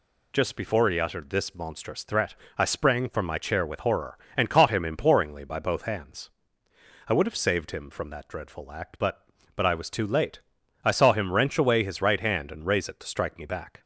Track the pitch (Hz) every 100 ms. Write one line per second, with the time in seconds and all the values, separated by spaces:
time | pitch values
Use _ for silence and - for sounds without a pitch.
0 | _ _ _ - 127 - 98 110 113 85
1 | 82 90 71 95 - 85 82 78 - 73
2 | - 107 98 - - - 95 - 143 123
3 | 127 - 90 80 - 101 80 76 117 98
4 | 67 - - - 120 147 147 101 82 82
5 | 156 131 76 73 69 80 85 85 - 98
6 | 73 - - _ _ _ _ _ - -
7 | - 120 208 - 110 87 78 80 71 -
8 | 76 73 - 80 73 - 69 76 85 -
9 | 98 - _ _ _ - 92 85 - -
10 | 104 135 - - _ _ _ _ 113 -
11 | 131 104 95 95 139 - 127 117 98 92
12 | 98 104 110 92 73 78 80 101 87 -
13 | - - 87 - - 90 82 -